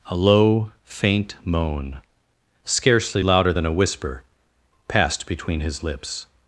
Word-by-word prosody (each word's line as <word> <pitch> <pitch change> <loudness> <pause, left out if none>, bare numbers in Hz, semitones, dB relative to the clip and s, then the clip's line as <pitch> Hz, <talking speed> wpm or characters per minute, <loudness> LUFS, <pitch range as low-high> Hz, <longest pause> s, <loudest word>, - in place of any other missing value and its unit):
A 90 - -7
low, 105 +3 +4
faint 105 0 -1
moan, 75 -6 -4 0.6
scarcely 115 -5 +2
louder 95 -1 +4
than 85 -2 -2
a 80 - -1
whisper, 95 +3 -2 0.6
passed - - +1
between 80 -2 -5
his 75 0 -6
lips. 75 -4 -7
95 Hz, 120 wpm, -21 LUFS, 80-105 Hz, 0.6 s, low